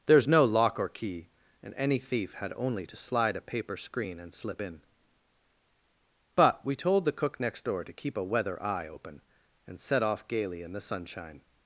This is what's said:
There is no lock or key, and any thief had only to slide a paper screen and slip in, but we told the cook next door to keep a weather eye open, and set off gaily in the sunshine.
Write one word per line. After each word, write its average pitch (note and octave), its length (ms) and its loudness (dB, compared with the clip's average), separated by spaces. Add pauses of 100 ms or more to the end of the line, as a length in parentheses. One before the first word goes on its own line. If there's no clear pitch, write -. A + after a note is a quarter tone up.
There D3+ 100 10
is A#2 100 6
no D3+ 180 8
lock A2 340 4
or G2 100 0
key, F2 400 -8 (320)
and - 160 -12
any C#3 220 2
thief A2 360 -4
had - 200 -6
only A#2 320 -2
to - 120 -14
slide A2+ 380 0
a F#2 60 -4
paper G#2 360 -6
screen F#2+ 420 -6
and F2 140 -14
slip G#2 300 -8
in, E2 200 -8 (1500)
but D3+ 280 6
we C#3 120 -2
told F#3 300 2
the D3+ 80 2
cook - 280 -2
next A#2 240 -4
door F#2+ 180 0
to - 100 -12
keep - 220 -8
a G2+ 80 -2
weather G2 380 0
eye F#2 260 -4
open, D2+ 360 -14 (440)
and F#2 140 -14
set B2+ 220 0
off G#2+ 240 0
gaily G2 340 -2
in E2+ 120 -10
the G2+ 80 -6
sunshine. E2+ 600 -8 (240)